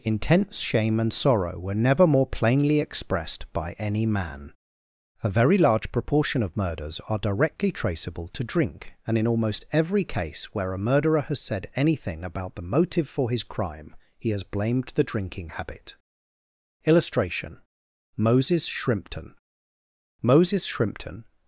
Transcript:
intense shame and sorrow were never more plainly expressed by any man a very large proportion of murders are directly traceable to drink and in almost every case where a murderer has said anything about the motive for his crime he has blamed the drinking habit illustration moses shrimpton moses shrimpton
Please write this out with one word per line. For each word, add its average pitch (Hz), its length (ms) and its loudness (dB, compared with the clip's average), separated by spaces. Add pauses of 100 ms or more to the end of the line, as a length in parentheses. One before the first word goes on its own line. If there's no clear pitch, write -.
intense 156 540 2
shame 110 420 2
and 113 140 0
sorrow 90 460 2
were 95 160 -6
never 135 320 4
more 135 180 4
plainly 143 540 2
expressed - 720 -4
by 85 200 -4
any 107 340 -2
man 80 440 -4 (720)
a 107 60 0
very 123 300 4
large 120 320 4
proportion 139 500 0
of 95 160 -2
murders 80 440 -4
are 107 180 -2
directly 120 520 0
traceable 85 580 -4
to - 140 -8
drink - 520 -4 (100)
and 113 100 0
in 113 120 2
almost 113 440 0
every 170 320 2
case - 520 -6
where 95 180 -2
a 95 120 -4
murderer 147 360 2
has 139 180 -2
said - 360 -2
anything 127 480 -2
about 92 320 -8
the 87 80 -12
motive 147 440 0
for 127 220 -2
his 120 140 -2
crime 78 520 -8 (220)
he - 120 -2
has 101 140 -2
blamed 117 520 -2
the 151 80 2
drinking 92 460 -4
habit - 500 -12 (880)
illustration 107 760 2 (560)
moses 131 500 4
shrimpton - 680 -4 (880)
moses 170 420 4
shrimpton - 640 -4 (200)